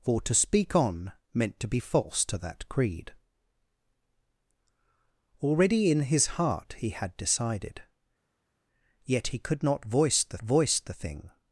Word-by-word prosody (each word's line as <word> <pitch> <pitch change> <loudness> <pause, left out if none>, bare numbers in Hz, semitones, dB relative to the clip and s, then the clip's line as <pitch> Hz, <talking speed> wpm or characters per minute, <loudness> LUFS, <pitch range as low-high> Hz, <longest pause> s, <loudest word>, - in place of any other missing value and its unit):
For 120 -3 0
to 120 - -3
speak 200 - +3
on 95 - +1 0.2
meant 115 -4 -2
to 120 - -5
be 125 +3 -2
false 120 - 0
to - - -5
that - - -12
creed. 105 -11 -3 2.3
Already 185 +6 +3
in 150 0 +2
his 150 +3 +2
heart 170 - -3
he 115 - -4
had 95 -3 -8
decided, 115 -4 -2 1.2
yet 125 -4 -1
he 125 - -7
could 155 +6 -5
not 140 -4 0
voice 135 +5 +4
the - - -13
voice 135 +5 +3
the - - -12
thing. 75 0 -12
125 Hz, 140 wpm, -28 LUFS, 110-155 Hz, 2.3 s, voice